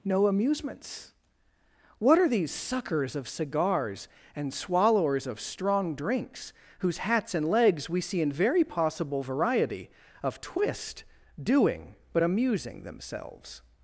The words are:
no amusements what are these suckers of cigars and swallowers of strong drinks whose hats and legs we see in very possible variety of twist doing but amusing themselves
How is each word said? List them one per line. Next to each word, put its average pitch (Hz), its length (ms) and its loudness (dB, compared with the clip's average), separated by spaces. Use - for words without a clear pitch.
no 196 240 4
amusements 233 840 -2
what 269 180 8
are 359 100 6
these 208 240 2
suckers 160 640 -4
of 135 140 -6
cigars 147 800 -2
and 143 180 -4
swallowers 175 720 2
of 110 120 -6
strong 190 540 -2
drinks 165 580 -4
whose 175 200 0
hats 220 360 -2
and 151 120 0
legs 185 420 4
we 175 120 0
see 175 200 -2
in 147 100 2
very 233 320 2
possible 151 580 -2
variety 131 680 0
of 135 180 -4
twist - 600 -4
doing 135 540 2
but 170 120 2
amusing 175 640 0
themselves - 760 -12